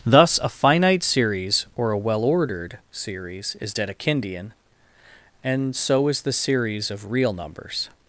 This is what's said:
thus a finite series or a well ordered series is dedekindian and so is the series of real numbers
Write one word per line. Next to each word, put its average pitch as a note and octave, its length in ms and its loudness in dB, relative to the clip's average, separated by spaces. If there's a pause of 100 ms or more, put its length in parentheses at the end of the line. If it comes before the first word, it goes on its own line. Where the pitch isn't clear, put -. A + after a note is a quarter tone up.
thus C#3 360 6
a C3 80 -2
finite F3+ 560 4
series G#2 640 0 (100)
or A#2 160 0
a G#2 60 0
well G#2+ 240 0
ordered A#2 560 0 (140)
series F#2 680 -10
is G#2+ 140 -8
dedekindian G2+ 800 -4 (920)
and C3+ 320 -2
so C#3 360 2
is C#3 140 -2
the C3+ 100 -2
series A2 580 -2
of G2+ 220 -8
real B2+ 180 2
numbers - 600 -10 (180)